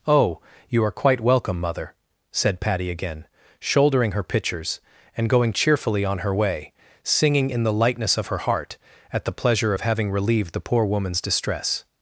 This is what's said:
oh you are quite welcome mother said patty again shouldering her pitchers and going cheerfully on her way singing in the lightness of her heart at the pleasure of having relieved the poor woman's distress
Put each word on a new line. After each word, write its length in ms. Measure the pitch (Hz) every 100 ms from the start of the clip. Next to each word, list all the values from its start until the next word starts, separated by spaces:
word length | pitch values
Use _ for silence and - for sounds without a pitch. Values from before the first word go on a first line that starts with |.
| -
oh 320 | 147 104 82 - - _
you 140 | 117
are 80 | 107
quite 300 | - 139 127
welcome 380 | 113 127 - 90
mother 340 | 87 85 78 _ _ _ _
said 280 | - 107 90
patty 300 | 110 92 90
again 360 | 85 90 78 - _ _ _
shouldering 540 | - 143 147 135 113
her 100 | 95
pitchers 560 | - 113 - 87 80 - _ _ _
and 140 | - 113
going 240 | 123 117
cheerfully 500 | 104 - 151 - 104
on 160 | 98 95
her 140 | 101
way 400 | 98 104 80 - _ _ _
singing 460 | - - 151 143 135
in 160 | 120
the 80 | 113
lightness 440 | 107 117 123 110 -
of 100 | 101
her 100 | 92
heart 400 | - 92 76 - _ - _
at 120 | 120
the 80 | -
pleasure 420 | - 123 113 110
of 80 | 98
having 300 | 117 110 104
relieved 420 | 101 101 113 92
the 60 | 95
poor 240 | - 120
woman's 360 | 107 104 95 87
distress 640 | - - - 80 - - _ _